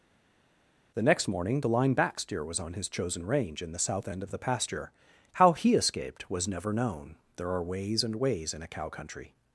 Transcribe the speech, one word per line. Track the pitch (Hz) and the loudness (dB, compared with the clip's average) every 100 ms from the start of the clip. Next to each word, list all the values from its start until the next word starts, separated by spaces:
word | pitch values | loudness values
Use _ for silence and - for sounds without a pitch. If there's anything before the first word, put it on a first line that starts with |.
| _ _ _ _ _ _ _ _ _ - | _ _ _ _ _ _ _ _ _ 2
The | |
next | 120 175 - | 4 4 2
morning | 92 90 139 | 0 0 0
the | 120 | 2
line | 113 135 120 | 4 4 4
back | 87 - | 2 -2
steer | - 90 | -6 -6
was | 76 82 | -4 -6
on | 80 | -6
his | 92 90 | -6 -6
chosen | - 90 87 87 | -4 -4 -4 0
range | 143 95 73 | 0 0 -6
in | 85 | -8
the | 85 | -4
south | - 98 101 | -2 -2 -4
end | 92 | -8
of | 95 | -6
the | 95 | -6
pasture. | - 123 - - - _ - - _ | -2 -2 -2 -6 -8 _ -20 -20 _
How | - 185 | 8 8
he | 160 233 | 8 4
escaped | 220 - - 65 - - | 6 4 -2 -8 -10 -6
was | 90 92 | -2 -2
never | 87 104 | -2 -2
known; | 110 123 78 71 80 _ - | 0 0 -4 -12 -18 _ -6
there | 87 | -2
are | 90 | -2
ways | 85 95 98 110 | -2 -4 -2 0
and | 117 110 | 0 0
ways | 135 95 80 | 0 0 -4
in | 80 | -8
a | 82 | -10
cow | - 78 | -6 -6
country. | - 76 - - _ _ | -8 -12 -12 -14 _ _